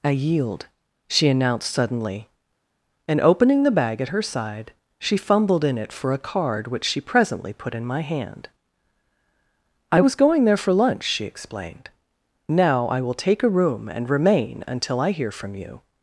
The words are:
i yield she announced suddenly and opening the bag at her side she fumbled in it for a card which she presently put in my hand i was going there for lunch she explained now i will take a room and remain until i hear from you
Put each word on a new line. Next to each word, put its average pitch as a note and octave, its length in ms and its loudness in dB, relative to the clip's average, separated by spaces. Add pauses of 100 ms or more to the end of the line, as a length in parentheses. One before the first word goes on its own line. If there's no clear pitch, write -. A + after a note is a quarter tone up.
i D3 80 0
yield C#3 540 -2 (420)
she - 200 2
announced C3 480 2
suddenly A2 560 -2 (760)
and D#3 140 0
opening B3 440 6
the B3 140 4
bag A2+ 220 0
at B2+ 80 -4
her G3 140 -4
side A2 500 -8 (260)
she - 200 -2
fumbled F#3+ 480 2
in C3 100 0
it A2 160 -6
for C3+ 220 -2
a C3+ 100 -6
card A#2+ 440 -4
which A#2 180 -6
she - 160 -4
presently B2 500 0
put - 220 -10
in A#2 100 -6
my B2+ 160 -4
hand D3 480 -8 (1400)
i E3 80 6
was C4+ 160 4
going D4 300 4
there G#3 120 4
for G3 140 0
lunch F#3+ 320 2
she - 220 -4
explained - 640 -14 (580)
now D3 400 2
i B2+ 140 -2
will B2 120 -4
take - 300 0
a A#3+ 60 4
room C#3 400 0
and A#2+ 180 -6
remain C#3+ 580 2
until B2 320 -4
i D#3+ 140 0
hear C3+ 200 -4
from G2+ 240 -12
you F2+ 260 -12 (200)